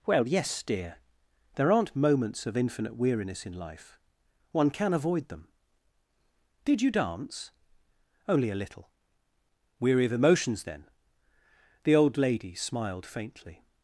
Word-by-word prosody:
"Well, - - +3
yes, - - -1
dear. 85 -2 -5 0.6
There 140 +7 +3
aren't 220 -7 +3
moments 135 -6 +1
of - - -5
infinite 115 -2 -3
weariness 110 -7 -2
in 95 - -11
life. 85 -3 -14 0.5
One 150 -2 +3
can 200 +6 -1
avoid 165 -2 -1
them." - - -15 1.2
"Did 290 -2 +3
you 270 +1 +3
dance?" 195 - -4 0.8
"Only 125 -6 +2
a - - -6
little." 100 0 -10 0.9
"Weary 125 0 +3
of 120 - -3
emotions, 125 - +4
then?" 75 -3 -13 1.0
The 155 0 +6
old 150 -1 +5
lady 115 -9 0
smiled 95 -3 -5
faintly. 110 -2 -13
125 Hz, 130 wpm, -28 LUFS, 100-150 Hz, 1.2 s, The